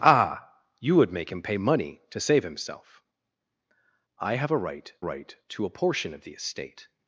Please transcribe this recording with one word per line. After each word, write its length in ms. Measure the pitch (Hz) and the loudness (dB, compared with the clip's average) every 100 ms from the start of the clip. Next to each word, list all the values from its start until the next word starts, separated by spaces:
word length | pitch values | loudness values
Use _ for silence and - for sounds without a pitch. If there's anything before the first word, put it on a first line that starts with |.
"Ah! 460 | 151 135 90 73 - _ _ _ | 8 6 4 -2 -14 _ _ _
You 160 | 120 | 4
would 180 | 180 104 | 6 6
make 180 | 87 82 | 2 -6
him 120 | 90 | -8
pay 140 | 87 104 | -4 0
money 440 | 107 147 73 - _ | 2 2 0 -10 _
to 100 | - | -6
save 240 | - 147 | 2 2
himself." 600 | 90 76 - 73 _ - _ _ _ _ _ _ _ _ _ _ _ _ | 2 -12 -12 -14 _ -20 _ _ _ _ _ _ _ _ _ _ _ _
"I 160 | 95 | -4
have 160 | 123 147 | -2 0
a 60 | 151 | -2
right 340 | 85 73 - _ | -2 -8 -16 _
right 360 | 87 69 - - _ | -8 -8 -12 -20 _
to 140 | - | -6
a 60 | 98 | -6
portion 440 | - 180 - 85 | -2 -2 -2 -6
of 80 | 73 | -12
the 100 | 82 | -16
estate." 560 | - - - 67 - - _ | -12 -12 -10 -14 -16 -20 _